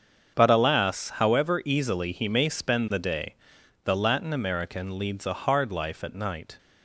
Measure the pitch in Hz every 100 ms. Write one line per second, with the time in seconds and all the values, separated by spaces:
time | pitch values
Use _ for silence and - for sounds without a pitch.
0 | _ _ _ - 117 113 127 139 98 -
1 | - - 110 123 151 175 - 139 127 90
2 | 87 87 107 113 151 - - 120 113 98
3 | 90 78 78 _ - - _ _ - 98
4 | 110 131 170 147 98 87 87 92 95 95
5 | 101 98 92 90 - 139 127 87 78 -
6 | - 95 104 82 - - _ _